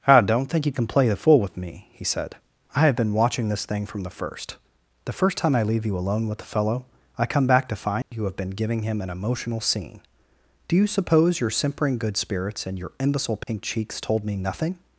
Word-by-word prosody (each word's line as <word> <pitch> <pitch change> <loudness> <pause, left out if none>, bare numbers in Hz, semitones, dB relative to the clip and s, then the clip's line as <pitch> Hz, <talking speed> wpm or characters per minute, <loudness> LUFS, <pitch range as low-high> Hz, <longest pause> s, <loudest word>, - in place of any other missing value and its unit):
I 135 -1 +11
"'Don't 115 +5 +1
think 160 0 0
you 145 - +2
can 120 -4 -2
play 135 +2 +4
the 105 - +2
fool 150 +6 +7
with 95 -4 -4
me,' 90 -2 -10
he - - -14
said. - - -2 0.4
'I 145 +3 +5
have 140 -5 +5
been 110 -4 0
watching 115 0 +2
this 105 -1 -2
thing 105 0 -3
from 100 -2 -7
the 90 - -7
first. - - -8 0.5
The - - -4
first 190 +1 +1
time 160 -5 +2
I 115 -3 +3
leave 110 +1 -1
you 100 -4 -1
alone 105 +5 -1
with 105 0 -4
the - - -13
fellow, 110 +4 -1 0.3
I 115 - +2
come 140 +1 +2
back 130 0 +5
to 110 - -4
find 105 +4 -4
you 110 - -4
have 95 -1 -3
been 95 -1 -5
giving 110 +2 -2
him 110 -2 -2
an 95 - -6
emotional 115 +5 -3
scene. - - -1 0.7
Do 170 - +3
you 205 +3 +5
suppose 175 -5 +3
your 115 - +1
simpering 140 +1 0
good 110 -3 -3
spirits 100 -1 -2
and 95 -1 -6
your 90 - -10
imbecile 135 -5 0
pink 105 0 -7
cheeks 110 -2 -4
told 110 -1 -1
me 105 -1 -3
nothing? 160 - -3
110 Hz, 235 wpm, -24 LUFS, 105-135 Hz, 0.7 s, I